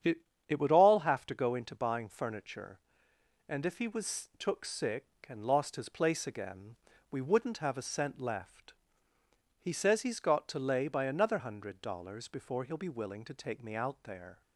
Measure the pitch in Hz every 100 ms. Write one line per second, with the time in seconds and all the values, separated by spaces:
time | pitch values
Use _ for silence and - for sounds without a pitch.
0 | 170 165 _ _ - 147 147 156 202 214
1 | 160 135 - 117 123 123 117 110 120 117
2 | 110 - 120 107 - - 98 95 _ _
3 | _ _ _ _ - 143 165 - 233 226
4 | 202 - - _ - - - - 131 117
5 | _ _ - 117 110 143 143 - 113 -
6 | 165 160 - 117 95 95 101 120 _ -
7 | _ 139 131 220 240 220 147 131 - -
8 | 143 - 123 104 92 - - _ _ _
9 | _ _ _ _ _ _ 180 160 196 214
10 | 254 226 160 151 - 151 131 131 139 143
11 | 135 151 220 220 120 104 101 95 117 90
12 | 90 107 117 139 - 127 123 160 185 120
13 | 101 104 110 139 127 110 117 110 127 139
14 | - 95 90 87 _